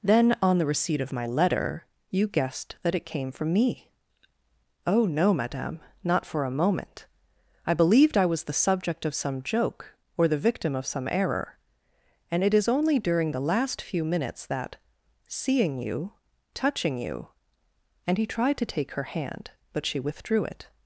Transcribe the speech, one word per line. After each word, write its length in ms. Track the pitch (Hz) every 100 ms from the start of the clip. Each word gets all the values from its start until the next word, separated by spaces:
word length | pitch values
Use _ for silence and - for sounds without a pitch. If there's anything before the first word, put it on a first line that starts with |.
"Then, 320 | 190 226 233 -
on 160 | 185 185
the 80 |
receipt 360 | 147 151 - 147
of 120 | 135
my 160 | 127 120
letter, 580 | 127 175 123 - 143 _ _ _
you 180 | 185 208
guessed 500 | 160 131 - - -
that 120 | 175
it 100 | 170
came 260 | - 147 131
from 220 | - 160
me?" 380 | 185 247 - _ _ _ _ _ _ _ _ _ _ -
"Oh! 180 | 214
no, 280 | 214 147 196
madame, 480 | 170 117 131 - 160 - _
not 220 | 175 175
for 200 | - 156
a 60 | 135
moment; 540 | 135 175 180 - - - _ _ _ _ _ -
I 60 |
believed 440 | 165 170 240 302 214
I 80 |
was 200 | 185 165
the 80 | -
subject 520 | - - 190 180 160
of 80 | 151
some 300 | - 143 135
joke, 540 | 131 226 180 - - _ _ -
or 100 | 165
the 100 | 147
victim 380 | 196 - 160
of 120 | 135 131
some 220 | 135 127
error, 500 | 185 180 95 - - _ _ _ _ _ _ _
and 120 | 175
it 100 | 196
is 160 | 214 202
only 300 | 269 311 285
during 340 | 175 170 160
the 80 | 131
last 400 | 139 208 262 -
few 240 | - 175
minutes 420 | 160 170 127 -
that, 320 | - 135 - - _ _ _ _ _
seeing 520 | - - 262 175 131
you, 340 | 113 107 185 _ _ _ _
touching 460 | - 269 - 156 127
you," 300 | 107 62 - _ _ _ _ _ _ _ -
and 120 | 185
he 80 | 220
tried 320 | - 254 285
to 80 | 233
take 260 | - 139
her 120 | -
hand, 480 | 131 165 139 - - _ _
but 140 | 151 -
she 120 | 139
withdrew 460 | 135 - - 220
it. 240 | - - - _